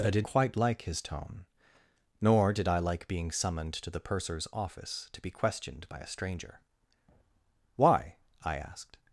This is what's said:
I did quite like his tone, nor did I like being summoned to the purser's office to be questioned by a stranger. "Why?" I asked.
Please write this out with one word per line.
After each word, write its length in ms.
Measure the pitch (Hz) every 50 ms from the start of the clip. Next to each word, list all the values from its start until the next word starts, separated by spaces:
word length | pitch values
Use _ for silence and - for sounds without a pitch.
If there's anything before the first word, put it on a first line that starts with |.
| 107
I 40 | 107
did 180 | 98 107 107
quite 320 | - - 131 135 127 -
like 260 | 110 117 120 117 -
his 200 | - 95 80 -
tone, 440 | - - 78 73 - - - 90 90 _ _ _ _ _ _ _ _ _ _ _ _ _ _ _
nor 320 | 107 110 110 110 101 98 101
did 140 | 104 92
I 120 | 92 87 87
like 280 | 87 87 87 85 -
being 240 | - 95 87 85 82
summoned 420 | - - - 92 85 80 78 80 -
to 160 | - - -
the 100 | - 82
purser's 480 | - - 104 92 - - 85 78 - - -
office 560 | 113 101 90 - - - - - - - -
to 100 | - -
be 100 | - 90
questioned 560 | - - - 110 - - - - - 78 82 -
by 80 | -
a 100 | - -
stranger. 540 | - - - 95 95 92 85 - - - - _ _ _ _ _ _ _ _ _ _ _ _ _ _ _ _ _ _ _ _ _ _ _
"Why?" 420 | - 131 170 135 71 65 82 - _ _ _ _ _ -
I 140 | 82 78
asked. 400 | 71 73 - - - - _ - _ _ _